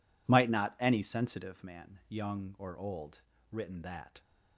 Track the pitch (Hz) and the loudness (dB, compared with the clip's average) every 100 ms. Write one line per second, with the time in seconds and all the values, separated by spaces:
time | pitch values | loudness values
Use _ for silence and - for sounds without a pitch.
0 | _ _ - 123 120 110 104 - 123 117 | _ _ 6 6 8 2 0 2 4 4
1 | 98 117 120 - 95 92 95 87 82 95 | 0 -2 -2 -4 -10 -12 -14 -14 -16 -20
2 | _ 107 104 101 95 98 95 85 101 87 | _ -6 -4 -4 -6 -8 -10 -6 -6 -6
3 | 76 - _ _ _ 110 90 90 87 87 | -8 -14 _ _ _ -8 -6 -8 -8 -10
4 | - - _ _ _ | -12 -20 _ _ _